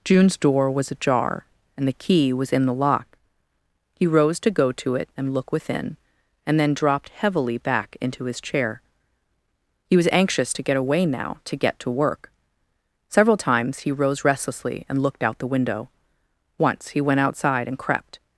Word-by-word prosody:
June's 190 -1 +6
door 135 -2 +3
was 135 0 -2
ajar - - -1 0.3
and 135 -1 -1
the 135 - 0
key 145 -2 +2
was 130 0 -3
in 130 +1 +3
the 130 - +1
lock. 140 +2 0 0.8
He 180 - +1
rose 160 0 +4
to 230 - +2
go 135 -10 +2
to 130 0 -4
it 130 - -4
and 135 0 -4
look 130 -1 -4
within 155 +1 -4 0.5
and 150 +1 +2
then 145 -1 +3
dropped 140 -1 0
heavily 155 - -1
back 120 -4 -2
into 130 +1 -5
his 125 0 -6
chair. 120 -7 -2 1.0
He 185 - +5
was 170 -1 +4
anxious 180 -9 +2
to - - -7
get 140 - +1
away 145 +7 +2
now 135 -7 -4
to - - -6
get - - 0
to 125 - -4
work. 145 +5 -2 0.8
Several 215 +1 +6
times 125 -4 0
he 145 - -3
rose 140 0 -1
restlessly 140 -2 -1
and 135 0 -1
looked 140 -2 -2
out 110 -1 0
the 130 - -5
window. 125 -4 -2 0.7
Once - - 0
he 145 - -2
went 140 -1 +3
outside 135 -3 0
and 130 +2 -6
crept - - -4
135 Hz, 180 wpm, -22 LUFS, 130-150 Hz, 1.0 s, June's